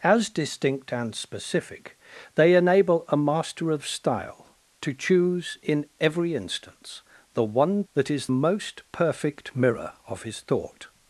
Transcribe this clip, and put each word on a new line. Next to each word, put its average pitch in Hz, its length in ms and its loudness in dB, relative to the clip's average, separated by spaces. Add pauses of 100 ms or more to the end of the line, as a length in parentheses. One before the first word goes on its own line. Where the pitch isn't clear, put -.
As 208 260 4
distinct 135 640 -4
and 120 220 -4
specific, - 840 -8 (360)
they 170 200 6
enable 180 520 4
a 147 100 2
master 156 520 -2
of 151 160 -4
style - 600 -4 (340)
to 139 120 -6
choose 180 680 0
in 147 240 -2 (140)
every 165 340 0
instance - 720 -10 (300)
the 123 100 0
one 147 400 0 (100)
that 139 160 0
is 143 220 -4
most 156 520 -2 (100)
perfect - 640 -4
mirror 117 380 0 (120)
of 110 160 -10
his 110 180 -12
thought. - 480 -4 (200)